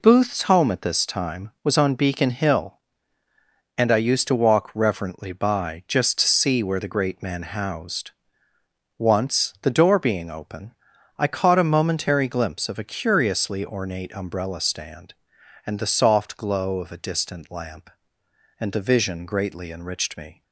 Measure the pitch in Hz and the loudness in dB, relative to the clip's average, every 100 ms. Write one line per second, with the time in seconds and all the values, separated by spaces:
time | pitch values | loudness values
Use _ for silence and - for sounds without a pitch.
0 | 220 247 247 - - 185 139 90 87 82 | 8 8 4 -4 4 4 4 2 -2 -2
1 | - 101 85 87 104 _ 151 151 143 127 | -2 -4 -4 -6 -12 _ 0 2 2 2
2 | 139 135 131 123 151 117 87 _ _ _ | 0 2 -2 2 2 2 -2 _ _ _
3 | _ _ _ _ _ _ _ - 120 113 | _ _ _ _ _ _ _ -2 2 4
4 | 113 127 - 123 113 107 - 110 110 104 | 4 0 0 4 4 4 2 0 2 2
5 | 92 87 98 92 104 104 85 80 _ 131 | -8 -8 -12 -2 0 0 -2 -8 _ 0
6 | 120 - - - 143 127 98 95 95 107 | 0 0 0 2 2 0 0 -2 -2 -2
7 | 95 - 98 87 87 104 98 82 85 - | -2 -4 -8 -8 -8 -6 -6 -6 -8 -12
8 | - _ _ _ _ _ _ _ _ _ | -12 _ _ _ _ _ _ _ _ _
9 | 113 104 131 - - _ 135 123 175 202 | 4 4 2 -2 -4 _ 0 4 4 4
10 | 123 95 85 80 76 - 110 _ _ _ | 2 -2 -6 -12 -12 -14 -14 _ _ _
11 | _ - 143 - 180 180 165 156 160 160 | _ -4 -4 2 4 4 4 2 2 -2
12 | - 143 131 127 107 90 - 104 104 - | 0 0 0 0 -2 -2 -8 -8 -8 -6
13 | 233 196 113 92 - 98 101 101 95 92 | 0 2 2 0 -2 -4 -4 -6 -6 -6
14 | 92 98 92 92 95 87 - - 80 82 | -8 -8 -6 -4 -4 -4 -4 -6 -12 -16
15 | 85 - _ _ - - - 107 117 - | -20 -20 _ _ -20 -12 -6 -4 -2 2
16 | 120 107 - - 104 98 95 95 82 87 | 4 4 0 -8 -4 -2 -2 -4 -6 -10
17 | - 87 - 90 76 87 80 80 - _ | -8 -6 -6 -10 -10 -10 -10 -14 -20 _
18 | _ _ _ _ _ _ 110 104 101 123 | _ _ _ _ _ _ -4 -2 2 2
19 | 107 85 87 101 101 85 85 82 87 90 | 2 -6 -4 -4 -4 -6 -12 -10 -10 -6
20 | - - 78 - _ | -6 -8 -16 -18 _